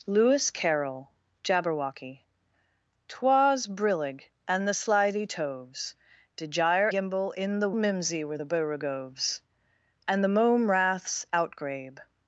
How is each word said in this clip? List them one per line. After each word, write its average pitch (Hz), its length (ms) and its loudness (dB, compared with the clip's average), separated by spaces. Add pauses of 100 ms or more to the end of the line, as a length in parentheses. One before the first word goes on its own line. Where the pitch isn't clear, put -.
Lewis 233 420 4
Carroll 139 640 -2 (320)
Jabberwocky 147 800 -2 (800)
'TWAS 269 600 4
brillig, 185 560 -2 (240)
and 190 200 0
the 202 60 0
slithy 202 540 2
toves 131 680 -8 (440)
Did 160 120 -8
gyre 170 400 2
gimble 190 420 -2
in 202 300 -4
the 202 140 0
mimsy 180 480 0
were 151 160 -6
the 151 100 -8
borogoves, 143 920 -4 (680)
And 196 160 2
the 196 60 2
mome 233 420 4
raths 185 600 0
outgrabe. 139 680 -4 (280)